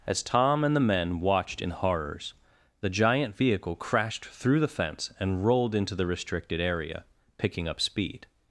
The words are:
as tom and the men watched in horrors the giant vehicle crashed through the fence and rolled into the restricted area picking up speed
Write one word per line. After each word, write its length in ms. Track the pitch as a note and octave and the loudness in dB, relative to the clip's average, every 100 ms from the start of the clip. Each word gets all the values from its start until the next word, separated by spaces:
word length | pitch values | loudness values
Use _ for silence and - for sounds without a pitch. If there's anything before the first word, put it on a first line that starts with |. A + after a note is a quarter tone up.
| - | -4
as 160 | G2 | -4
tom 400 | - A#2+ C3 D3 | 0 2 4 2
and 120 | D3 | 2
the 40 | D3 | 4
men 400 | A#2+ F#2+ F2 F2 | 4 2 0 0
watched 420 | F2+ F#2+ F2 - | 2 2 0 -6
in 80 | F2+ | -6
horrors 640 | E2+ F#2+ E2+ D2+ D#2+ - - _ _ _ _ | -2 0 0 -2 -8 -12 -16 _ _ _ _
the 80 | G2+ | -4
giant 460 | F#2 A2 C3 B2 | 2 4 4 -2
vehicle 400 | G2 B2+ G2+ F2+ | 0 2 2 -2
crashed 500 | E2+ - A#2 A2 - | -8 0 0 0 -6
through 340 | - - B2 D3+ | -12 -2 2 2
the 80 | D3+ | 2
fence 460 | - E2 - - - | -2 -4 -4 -12 -4
and 260 | F#2+ F#2 | -2 2
rolled 300 | G#2 B2 A#2+ | 2 2 2
into 200 | G#2+ G2 | 0 0
the 120 | F#2+ F2+ | -2 -2
restricted 520 | F2 - F2 - E2 | -2 -4 -6 -4 -2
area 460 | F2 F2 D#2 D#2+ - _ _ - | -2 -2 -6 -10 -14 _ _ -6
picking 300 | G#2 - E2 | -4 -2 -6
up 120 | D2 | -4
speed 460 | - - F2+ - - _ _ | -4 -2 -4 -6 -20 _ _